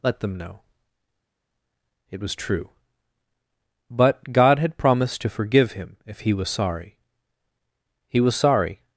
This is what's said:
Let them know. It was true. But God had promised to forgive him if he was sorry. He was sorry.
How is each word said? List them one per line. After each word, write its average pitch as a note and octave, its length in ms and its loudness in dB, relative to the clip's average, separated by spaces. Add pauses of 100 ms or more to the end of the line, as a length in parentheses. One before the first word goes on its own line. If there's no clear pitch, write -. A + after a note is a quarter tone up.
Let B2 180 -2
them F#2+ 160 -6
know. F2+ 240 -12 (1500)
It F#2+ 100 -12
was G2+ 160 -8
true. - 340 -4 (1200)
But B2+ 420 2
God B2+ 280 6
had D#3+ 160 -4
promised B2+ 460 0
to A#2+ 80 -2
forgive A2+ 420 2
him - 340 -14
if G#2+ 140 -16
he G#2+ 140 0
was F#2+ 160 -4
sorry. F2 480 -6 (1080)
He A#2+ 140 0
was B2 160 2
sorry. A#2 460 0 (140)